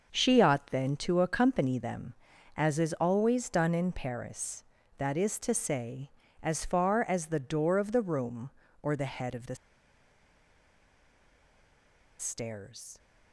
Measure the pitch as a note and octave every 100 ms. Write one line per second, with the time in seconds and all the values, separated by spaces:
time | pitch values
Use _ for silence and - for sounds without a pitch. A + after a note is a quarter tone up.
0 | _ - - B3+ E3+ C#3+ - C3 C3 C#3+
1 | - F3 F3+ - B3 - C3+ B2+ A#2 A2+
2 | B2 - - - - - D#3 D3 D#3+ -
3 | E3+ G3 A3 B3 - F3+ E3 E3+ F3+ -
4 | C3 A#2+ G#2+ - - - _ _ _ -
5 | F#3 C#4 G#3 - - A3 - C#3 A#2 C3
6 | C#3 - _ - D#3 D#3 - F3+ F#3 G#3+
7 | - F#3 D#3 D#3 C3 D#3 D#3 F#3+ G#3 A#3+
8 | F#3+ C#3+ A#2+ A#2+ B2+ - _ - D3 C#3+
9 | C3 - B2+ A#2+ B2+ B2+ _ _ _ _
10 | _ _ _ _ _ _ _ _ _ _
11 | _ _ _ _ _ _ _ _ _ _
12 | _ - - - A2+ G#2+ G#2 A2+ - -
13 | _ _ _